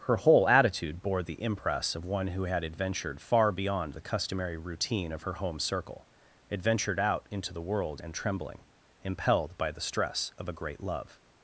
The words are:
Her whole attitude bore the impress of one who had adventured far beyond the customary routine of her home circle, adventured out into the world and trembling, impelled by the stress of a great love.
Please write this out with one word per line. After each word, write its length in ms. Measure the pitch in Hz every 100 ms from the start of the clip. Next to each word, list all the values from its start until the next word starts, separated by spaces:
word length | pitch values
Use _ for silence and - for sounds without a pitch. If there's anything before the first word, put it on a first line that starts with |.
Her 100 | -
whole 340 | 113 160 147 92
attitude 540 | 127 123 - 80 80
bore 180 | 101 95
the 180 | 85 78
impress 540 | 113 101 - 69 -
of 100 | -
one 240 | 87 98 95
who 180 | 92
had 180 | 90 90
adventured 580 | 82 80 95 92 82 69
far 300 | - 120 107
beyond 420 | 92 98 98 78
the 80 | 78
customary 560 | - 107 - 95 90 82
routine 540 | 85 82 - 110 85
of 120 | 78
her 100 | 95
home 260 | 90 95 78
circle, 480 | - 92 - - - _ _ _ _
adventured 500 | 98 98 113 - 95
out 280 | 104 87 -
into 240 | 101 -
the 80 | 85
world 400 | 85 104 85 73
and 120 | 82
trembling, 520 | 80 107 98 78 - - _ _ _
impelled 540 | 95 95 - 101 80 -
by 160 | 80
the 80 | 78
stress 520 | - - 82 - - -
of 120 | 90
a 40 |
great 280 | 82 78 71
love. 400 | 95 78 - - _ _